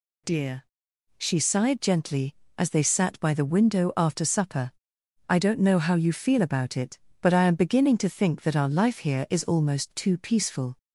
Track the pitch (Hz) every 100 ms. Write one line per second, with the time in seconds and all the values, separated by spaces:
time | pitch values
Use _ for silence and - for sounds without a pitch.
0 | _ _ - 160 139 131 _ _ _ _
1 | _ _ - 165 - 196 240 269 - 175
2 | - 139 135 - - - 170 160 143 -
3 | 185 - 160 151 143 180 226 202 180 -
4 | 165 - 165 - 185 139 127 _ _ _
5 | _ _ - 180 202 226 196 185 160 175
6 | 165 160 - 262 160 135 127 131 123 -
7 | - _ 180 180 180 165 175 247 277 226
8 | 190 - 190 143 160 147 139 151 233 -
9 | 151 131 147 175 - 165 147 143 - -
10 | 202 180 - 226 - - 127 127 _